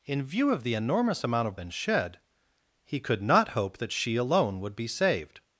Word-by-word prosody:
In 140 0 -2
view 250 - +1
of 130 - -1
the 120 -1 -1
enormous 165 - 0
amount 115 -1 +1
of 100 -2 -8
been 90 -2 -12
shed, 85 - -1 0.6
he 145 - -5
could 115 -5 -2
not 215 - +5
hope 100 -4 -3
that 120 - -6
she 115 -1 0
alone 105 -5 +2
would 100 +1 -8
be 115 0 -6
saved. 120 - 0
115 Hz, 205 wpm, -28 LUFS, 105-145 Hz, 0.6 s, not